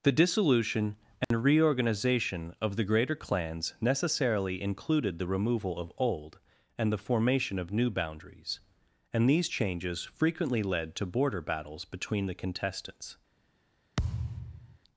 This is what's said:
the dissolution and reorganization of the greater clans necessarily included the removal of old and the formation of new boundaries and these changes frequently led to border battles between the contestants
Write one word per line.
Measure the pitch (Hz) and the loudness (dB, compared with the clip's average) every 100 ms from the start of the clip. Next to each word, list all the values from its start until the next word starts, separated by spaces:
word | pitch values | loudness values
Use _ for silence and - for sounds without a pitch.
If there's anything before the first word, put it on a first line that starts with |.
the | 143 127 | 4 4
dissolution | 180 - 175 120 110 113 104 101 _ _ | 4 4 4 4 4 0 -2 -4 _ _
and | - 117 | -2 2
reorganization | 127 151 160 127 120 104 127 127 - 90 82 - | 4 4 4 4 0 2 2 0 0 -4 -6 -4
of | 107 | -2
the | 101 | 0
greater | 98 110 127 | 2 2 2
clans | 156 - 92 80 82 - - | -4 -2 -2 -2 -4 -6 -2
necessarily | 117 139 165 - 127 107 95 92 | 0 0 -2 0 2 2 0 -2
included | 98 98 - 156 113 85 | -4 -4 0 0 0 -2
the | 90 | -2
removal | 95 110 120 101 85 | 0 2 0 -2 -4
of | 82 | -6
old | - 127 80 78 - _ _ _ | -2 -2 -2 -8 -18 _ _ _
and | - 110 | -2 0
the | 104 | 0
formation | - 117 117 131 - 95 | 2 2 4 2 0 -4
of | 87 | -2
new | 107 123 | 0 0
boundaries | 92 80 78 80 - - - _ _ _ _ _ | 0 -4 -8 -16 -14 -10 -10 _ _ _ _ _
and | 117 120 | 2 4
these | 156 170 | 4 0
changes | - 104 87 87 85 - | -2 -2 0 -4 -6 -8
frequently | _ 160 165 160 120 | _ 0 0 -2 0
led | 98 87 82 - | 0 -2 -4 -6
to | 95 | -4
border | 107 139 98 | 0 0 -2
battles | 78 78 73 78 | -4 -4 -6 -12
between | - 92 - 104 98 | -10 -10 -4 -2 -2
the | 90 | -2
contestants | 95 90 95 - - - - - _ _ _ _ _ _ _ - - - - - - - - - _ | -6 -4 -6 -6 -14 -16 -18 -18 _ _ _ _ _ _ _ -2 -2 -2 -6 -8 -12 -16 -20 -20 _